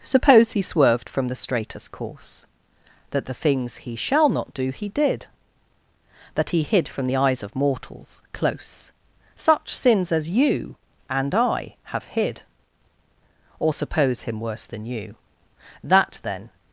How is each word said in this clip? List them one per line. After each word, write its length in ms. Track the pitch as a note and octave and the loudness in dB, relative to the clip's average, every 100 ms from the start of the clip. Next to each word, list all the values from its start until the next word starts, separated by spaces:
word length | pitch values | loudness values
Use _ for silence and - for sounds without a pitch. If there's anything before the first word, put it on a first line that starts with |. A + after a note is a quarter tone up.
Suppose 500 | - B3+ - A#3+ A3+ | 4 4 8 8 8
he 80 | G#3 | 0
swerved 480 | - E3+ B2+ A#2+ - | 0 4 4 4 -2
from 180 | - B2+ | -4 -2
the 80 | |
straightest 560 | B2+ - B2 G#2+ - - | -2 -2 -2 -4 -8 -10
course 540 | - A2 C#3+ - - - _ _ _ _ _ _ | -8 -10 -10 -12 -12 -14 _ _ _ _ _ _
That 140 | C#3 C3 | -6 -4
the 60 | |
things 440 | B2+ D3+ C3+ B2 - | -2 0 0 -2 -8
he 180 | - | -10
shall 340 | A#2 - C#4+ D4+ | -6 0 2 2
not 240 | C#3+ - | 2 -4
do 180 | - C3 | -4 -4
he 180 | C3+ G#3 | -4 -6
did 380 | C#4 D4 B2+ - _ _ _ _ _ _ _ _ _ - | 0 0 0 -8 _ _ _ _ _ _ _ _ _ -8
That 140 | - D#3 | -4 0
he 140 | E3+ | 0
hid 240 | D3 G3 D3+ | 2 0 0
from 200 | - B2+ | -4 -2
the 100 | C3 | 2
eyes 280 | C3+ B2+ | 2 0
of 100 | G2+ | -4
mortals, 680 | C3 C#3+ B2+ - - - - _ | -2 -2 -2 -8 -16 -12 -14 _
close, 600 | - D3 C3+ - - - _ _ _ _ - | -4 -2 -2 -10 -10 -10 _ _ _ _ -2
Such 380 | - D4+ - | 2 2 0
sins 380 | - B3+ G#3 F3 | 0 4 4 2
as 180 | D#3+ D3+ | 0 0
you 460 | G3+ C#4+ D3+ - B2 _ _ _ | 0 2 0 -4 -14 _ _ _
and 240 | C3+ C#3 | -4 0
I 400 | G3 A#3+ A#2+ G#2 - - | 0 0 0 -6 -16 -8
have 200 | A2+ - | -8 -4
hid? 360 | - - A2+ - _ _ _ _ _ _ _ _ _ _ - | -2 -2 -4 -16 _ _ _ _ _ _ _ _ _ _ -4
Or 160 | D#3 | -2
suppose 500 | D3+ C#3 - C3+ B2 | 0 -2 0 2 0
him 160 | - G#2+ | -4 -6
worse 260 | A2+ A2 - | -6 -2 -4
than 180 | G#2+ | -4
you; 300 | A2 A#2+ G2 - _ _ _ _ - - | -8 -8 -10 -16 _ _ _ _ -20 -16
that 360 | C#3 F#3+ - - | 2 2 2 -6
then? 280 | A2 F#2+ - _ _ | -6 -8 -10 _ _